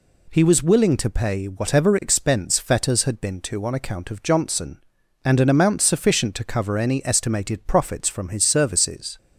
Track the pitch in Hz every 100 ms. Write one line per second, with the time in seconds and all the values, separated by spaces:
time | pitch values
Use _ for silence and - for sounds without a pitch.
0 | _ _ - 160 165 170 147 220 214 131
1 | 113 - 113 98 98 95 104 143 175 202
2 | - - - 123 87 - - 120 - 120
3 | - 113 101 92 - 104 107 131 - 98
4 | - 104 - 160 - - 76 - _ _
5 | _ _ 131 131 131 139 190 180 - 170
6 | 208 - 113 - - 117 104 104 117 131
7 | - - 117 110 101 107 - 180 - 80
8 | - - 90 104 - 151 139 87 - 82
9 | - - _